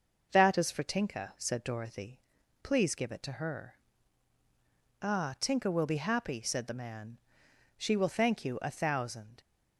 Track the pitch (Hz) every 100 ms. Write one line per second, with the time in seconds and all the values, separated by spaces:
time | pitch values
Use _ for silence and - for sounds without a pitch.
0 | _ _ _ 190 190 185 165 - 143 190
1 | 202 - 98 - - 120 - 117 113 -
2 | 104 127 _ _ _ _ - 277 175 -
3 | 123 110 - 127 160 127 120 - _ _
4 | _ _ _ _ _ _ _ _ _ _
5 | 202 202 147 131 - 262 208 170 147 151
6 | 165 233 - 120 - 131 117 123 120 110
7 | 107 120 _ _ _ _ _ _ - 214
8 | 185 - 233 220 135 123 143 - 160 143
9 | 120 113 107 120 _ _ _